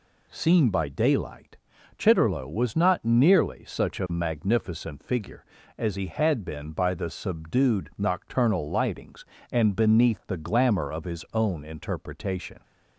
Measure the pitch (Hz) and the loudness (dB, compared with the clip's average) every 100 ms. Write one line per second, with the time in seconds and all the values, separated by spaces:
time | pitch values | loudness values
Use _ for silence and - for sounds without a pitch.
0 | _ _ _ - 160 180 131 90 76 73 | _ _ _ -4 4 4 4 2 -2 0
1 | 120 131 65 60 - - _ _ - - | 2 2 -2 -10 -20 -20 _ _ -20 0
2 | - 214 117 78 67 87 120 160 180 185 | 2 4 2 0 -4 -2 -2 2 2 2
3 | 117 117 147 190 87 62 - - 98 - | 2 4 6 4 2 -6 -12 -2 -2 -2
4 | 95 85 82 80 95 117 - 82 80 73 | -4 -2 -2 -4 0 0 -2 -8 -8 -12
5 | - 113 101 - _ - - - 131 92 | -4 -4 -4 -16 _ -20 -20 -4 -4 -2
6 | 92 - 156 135 82 73 76 78 90 87 | -6 0 0 0 -4 -6 -6 -2 0 0
7 | 85 - 98 82 80 123 135 104 - - | -4 -4 -6 -6 -2 0 2 0 -4 -4
8 | 98 90 _ - 120 92 76 98 127 87 | -2 -2 _ 0 2 2 0 -2 -2 -4
9 | - - - - - 123 107 98 110 110 | -12 -18 -20 -20 -4 2 2 4 4 6
10 | 123 107 - 90 78 110 131 98 71 80 | 4 0 -6 -6 0 2 2 2 -2 -4
11 | 87 82 - 110 110 82 76 80 - 87 | -6 -8 -4 0 0 -2 -6 -8 -6 -6
12 | - 78 101 95 - - _ _ _ | -6 -6 -4 -4 -6 -18 _ _ _